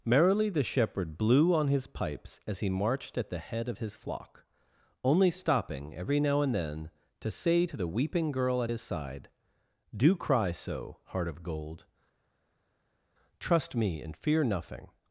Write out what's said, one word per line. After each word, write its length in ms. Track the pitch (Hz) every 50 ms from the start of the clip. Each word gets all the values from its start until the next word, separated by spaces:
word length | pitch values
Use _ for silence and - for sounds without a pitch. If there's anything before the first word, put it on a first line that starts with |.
| _
Merrily 460 | 117 120 139 170 185 202 214 214 214
the 140 | 180 160 120
shepherd 520 | - - 139 117 104 - - 87 80 78
blew 380 | - 107 110 123 139 160 180 180
on 140 | 156 147
his 180 | 139 139 135 131
pipes 540 | - _ - 101 78 73 - _ - - - _
as 120 | - 101 -
he 100 | 107 98
marched 480 | 95 95 101 113 131 131 - - -
at 120 | 127 110 -
the 80 | 92
head 320 | 82 - - 113 113 117 123
of 80 | 110
his 180 | - 117 107 -
flock, 500 | - - - - - - - _ - _ _ _ _ _ _ _ _ _ _ _ _ -
only 260 | 127 151 185 196 180
stopping 640 | 160 - - - 143 117 - - 73 69 71 76 -
every 260 | - 90 117 143 147
now 220 | 147 143 143 143
and 140 | 147 139 117
then 340 | 95 82 76 76 78 78 78 _ _ _ _ _ _
to 100 | - 113
say 380 | - - - 170 170 175 180
to 120 | 175 -
the 120 | 110 92 85
weeping 420 | 82 110 143 160 - 170 165 156
girl 320 | 135 131 127 127 127 123
at 80 | 120 113
his 140 | 120 113
side: 480 | - - 101 80 71 67 67 71 - - _ _ _ _ _ _ _ _ _ _ _ _ -
"Do 180 | 101 127 160 196
cry 380 | 160 - - 139 117 104 90
so, 460 | 85 - - - 80 65 57 60 - _ _
Heart 240 | - - 95 87 82
of 140 | 73 85
Gold; 440 | 80 87 80 78 76 78 82 87 - _ _ _ _ _ _ _ _ _ _ _ _ _ _ _ _ _ _ _ _ _ _ _ _ _ _ _ _ _ _ _
trust 340 | - - 175 160 - - -
me 260 | 120 110 98 82 73
and 160 | 62 78 76
fear 280 | - - 147 151 160 151
nothing." 460 | 120 98 85 - - 73 60 82 95 _ _ _ _